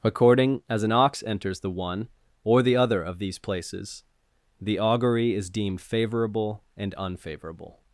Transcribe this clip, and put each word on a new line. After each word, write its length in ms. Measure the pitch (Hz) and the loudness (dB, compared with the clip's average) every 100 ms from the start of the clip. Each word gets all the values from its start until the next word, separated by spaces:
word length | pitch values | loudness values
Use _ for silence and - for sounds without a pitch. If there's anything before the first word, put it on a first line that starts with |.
According 580 | 117 - 120 127 131 131 _ | 0 4 6 6 4 0 _
as 160 | 113 | -2
an 80 | 110 | 2
ox 320 | 117 135 - | 4 4 2
enters 340 | 110 104 98 92 | -8 -6 -6 -6
the 100 | 98 | -6
one 380 | 92 90 92 117 _ _ _ | -6 -4 -6 -8 _ _ _
or 200 | 107 120 | 4 4
the 120 | 123 | 6
other 280 | 123 123 101 | 4 4 2
of 160 | 85 90 | -2 -6
these 180 | 98 - | -8 -6
places, 680 | - 92 - 95 101 - _ _ _ _ _ _ | -6 -6 -6 -10 -12 -14 _ _ _ _ _ _
the 200 | 95 98 | -4 0
augury 560 | 110 117 123 117 120 | 2 4 2 2 0
is 140 | 101 92 | -2 -4
deemed 320 | 107 101 92 | -4 -2 -4
favorable 800 | - 113 113 117 113 110 107 107 _ - | -2 -2 0 0 0 0 -4 -6 _ -8
and 180 | 101 | -8
unfavorable. 880 | - 95 90 - 78 80 85 87 - _ | -6 -8 -8 -10 -12 -12 -14 -18 -20 _